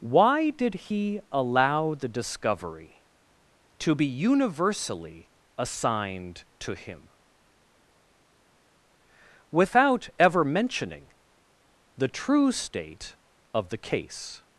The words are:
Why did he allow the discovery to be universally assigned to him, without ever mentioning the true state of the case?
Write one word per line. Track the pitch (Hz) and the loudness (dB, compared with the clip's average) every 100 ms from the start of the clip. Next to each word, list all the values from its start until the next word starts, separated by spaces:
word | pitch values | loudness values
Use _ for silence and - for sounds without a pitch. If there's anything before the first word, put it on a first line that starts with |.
Why | 113 143 220 294 311 | 4 6 6 4 0
did | 302 247 185 - | 0 -4 -4 -6
he | 208 208 202 - | -4 -2 -6 -4
allow | 139 123 123 135 151 156 | -2 2 4 4 2 -2
the | 147 131 | -4 -6
discovery | 117 - - 113 95 87 80 80 _ _ _ _ _ _ _ _ _ | -6 -8 -4 -2 -2 -6 -12 -18 _ _ _ _ _ _ _ _ _
to | - | -2
be | 151 147 | 0 0
universally | 127 208 277 254 147 185 208 - 92 82 82 - _ _ - | 0 2 2 2 0 -2 -2 -6 -8 -10 -16 -20 _ _ -6
assigned | 123 - 123 110 101 92 90 87 - _ | -6 -2 -2 0 -4 -8 -12 -14 -20 _
to | - | -10
him, | 98 - 80 - _ _ _ _ _ _ _ _ _ _ _ _ _ _ _ _ _ _ _ _ _ - - _ | -10 -12 -16 -20 _ _ _ _ _ _ _ _ _ _ _ _ _ _ _ _ _ _ _ _ _ -20 -20 _
without | 156 190 240 277 247 - - | 0 4 6 6 2 -4 4
ever | 175 175 | 6 6
mentioning | 143 165 247 - 95 - - _ _ _ _ _ _ _ _ - | 2 0 -2 -4 -6 -10 -18 _ _ _ _ _ _ _ _ -4
the | 127 | -4
true | - - 294 277 | -4 0 4 4
state | - - 101 78 78 - - _ _ _ | 0 -6 -10 -10 -14 -18 -20 _ _ _
of | 113 92 | -4 -4
the | 113 | -10
case? | - 120 76 - - - _ | -4 -4 -4 -14 -16 -18 _